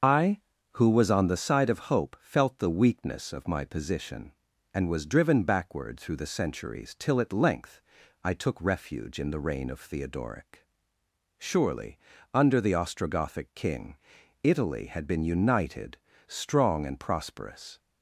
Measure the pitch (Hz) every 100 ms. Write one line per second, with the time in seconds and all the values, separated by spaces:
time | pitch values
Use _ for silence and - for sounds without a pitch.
0 | 135 143 180 208 _ _ _ - 113 113
1 | 101 98 92 90 - 139 131 107 - 123
2 | 73 - _ 147 135 _ 87 82 120 -
3 | - - - 69 78 78 69 80 73 82
4 | - 57 - _ _ _ _ 98 87 82
5 | 76 143 165 139 95 98 80 71 58 60
6 | - 76 76 - 82 - - 53 - -
7 | - 127 113 98 156 85 - - _ _
8 | _ _ 90 90 135 - 87 92 - 62
9 | - - 73 76 76 67 64 67 - 73
10 | 67 65 58 50 - - _ _ _ _
11 | _ _ _ _ - 185 117 60 55 -
12 | _ - _ 127 143 123 101 85 87 -
13 | 82 82 78 - 69 - 95 65 50 -
14 | _ - _ _ 143 170 98 60 50 85
15 | 73 85 80 85 107 117 73 - 52 -
16 | _ _ _ - - 147 120 80 71 67
17 | - 82 - - 50 - - - _ _